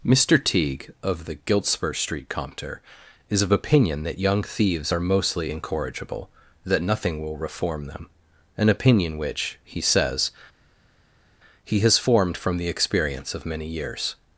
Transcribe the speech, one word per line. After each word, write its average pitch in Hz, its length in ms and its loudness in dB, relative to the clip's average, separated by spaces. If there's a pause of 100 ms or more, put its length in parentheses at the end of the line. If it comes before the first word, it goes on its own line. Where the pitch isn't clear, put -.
Mister 127 360 4
Teague, 73 520 -2 (120)
of 87 220 -4
the 80 100 -8
Giltspur 92 600 -2
street 71 320 -6
Compter, 71 520 -8 (500)
is 101 140 2
of 92 80 2
opinion 98 500 4
that 78 180 -6
young 98 220 2
thieves 90 500 -2
are 85 100 0
mostly 90 520 0
incorrigible, 76 800 -6 (340)
that 90 200 0
nothing 85 360 -2
will 78 160 -6
reform 78 520 -4
them; - 200 -12 (480)
an 107 140 4
opinion 98 480 4
which, - 460 -6
he - 160 -8
says, - 500 0 (1300)
he 104 180 0
has 110 180 4
formed 98 400 4
from 90 180 -2
the 85 120 -2
experience 73 680 -2
of 78 100 -8
many 80 220 -6
years. 78 500 -6 (220)